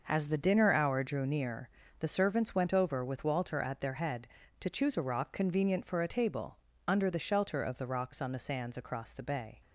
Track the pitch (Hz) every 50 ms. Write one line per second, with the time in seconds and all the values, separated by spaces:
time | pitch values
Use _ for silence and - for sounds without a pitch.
0 | _ - 151 156 147 147 156 147 - 185 202 220 220 202 143 143 151 143 135 131
1 | 135 131 147 139 135 135 147 147 135 123 113 117 123 - _ - - - - -
2 | - 156 - - 190 202 190 226 226 - - 190 180 175 190 190 185 170 143 127
3 | 127 127 135 - - 151 147 170 180 - - 143 - 127 135 - 143 135 131 139
4 | 170 156 127 117 120 - - - - - _ - - 180 - - 269 294 - -
5 | 139 131 123 120 147 - - - 190 185 165 190 196 196 190 180 - - - 170
6 | 170 165 - 240 240 214 135 120 95 - - _ _ _ _ _ _ - 190 202
7 | 196 185 170 165 - - 202 202 202 - - 143 95 113 127 - 131 120 131 123
8 | 127 - - - 143 127 131 123 - - 143 127 120 120 120 127 - - 131 117
9 | 113 - - - 123 139 143 131 113 107 113 - - _